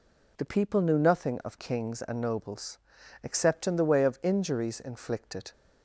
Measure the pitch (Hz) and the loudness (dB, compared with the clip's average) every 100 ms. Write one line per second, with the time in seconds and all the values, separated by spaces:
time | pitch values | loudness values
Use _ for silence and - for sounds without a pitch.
0 | _ _ _ - 135 202 202 208 170 156 | _ _ _ -10 -2 0 2 2 4 6
1 | 156 175 143 123 - - - 120 113 117 | 6 4 -2 -6 -8 -12 -6 -4 -4 -8
2 | - 117 117 113 104 104 - - _ _ | -6 -4 -2 -2 -6 -12 -12 -16 _ _
3 | - - - - 165 156 - 170 156 143 | -20 -14 -8 0 0 0 -2 0 4 4
4 | 135 123 175 196 175 127 113 - - 117 | 4 2 0 0 0 -2 -2 -6 -12 -12
5 | - 113 _ 95 - _ _ _ | -6 -6 _ -12 -12 _ _ _